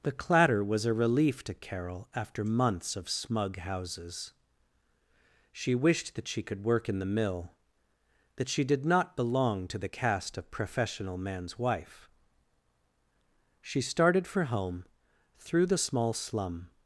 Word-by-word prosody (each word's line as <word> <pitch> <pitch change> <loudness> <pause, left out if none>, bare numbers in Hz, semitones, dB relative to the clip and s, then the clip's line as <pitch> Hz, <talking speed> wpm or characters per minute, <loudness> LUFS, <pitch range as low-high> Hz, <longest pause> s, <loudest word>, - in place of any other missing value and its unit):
The 145 - 0
clatter 155 - +5
was 105 +2 0
a 115 - +3
relief 120 +5 +3
to - - -7
Carol 90 0 -9
after 105 0 -4
months 110 -4 +1
of - - -9
smug 100 -4 -2
houses. 90 -2 -7 1.2
She 125 - 0
wished 160 +6 +3
that - - -8
she - - -3
could 100 -1 -8
work 115 0 +2
in 100 -4 -1
the 95 - -3
mill; 95 -4 -2 0.9
that 130 -1 -2
she 145 +2 +2
did 140 +1 +1
not 180 0 +3
belong 120 -6 +1
to - - -6
the - - -6
caste - - -1
of - - -10
professional 95 -1 -3
man's 90 -1 -7
wife. 125 -1 -3 1.5
She 135 - -2
started 170 +8 +4
for 190 -4 0
home, 95 - -4 0.5
through 170 +2 +3
the 190 0 +2
small 115 -6 +1
slum. 90 -6 -5
115 Hz, 145 wpm, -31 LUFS, 95-135 Hz, 1.5 s, clatter